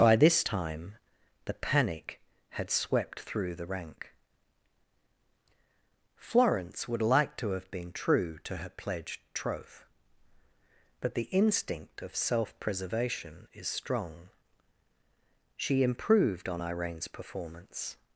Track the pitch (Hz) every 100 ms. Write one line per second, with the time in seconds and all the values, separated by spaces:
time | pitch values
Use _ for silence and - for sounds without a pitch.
0 | 117 113 156 - - 98 82 78 90 107
1 | _ _ _ _ - - - 147 117 80
2 | - - _ _ _ - 98 - - 123
3 | 98 - - 110 90 85 87 95 82 -
4 | - _ _ _ _ _ _ _ _ _
5 | _ _ _ _ _ _ _ _ _ _
6 | _ _ - 233 240 107 87 - - 117
7 | 113 135 143 - 107 92 - 90 87 -
8 | - 139 85 80 - 87 87 - - 87
9 | 80 - _ - 123 80 - - - _
10 | _ _ - - _ _ _ _ _ _
11 | 123 123 113 185 214 - - 80 - -
12 | 92 - - 117 110 - - 90 92 113
13 | 123 - 80 85 - - 92 - - 123
14 | 87 80 87 _ _ _ _ _ _ _
15 | _ _ _ _ _ - - 135 127 120
16 | - 220 131 90 - 87 85 87 87 82
17 | - - - 98 82 82 90 - - -
18 | _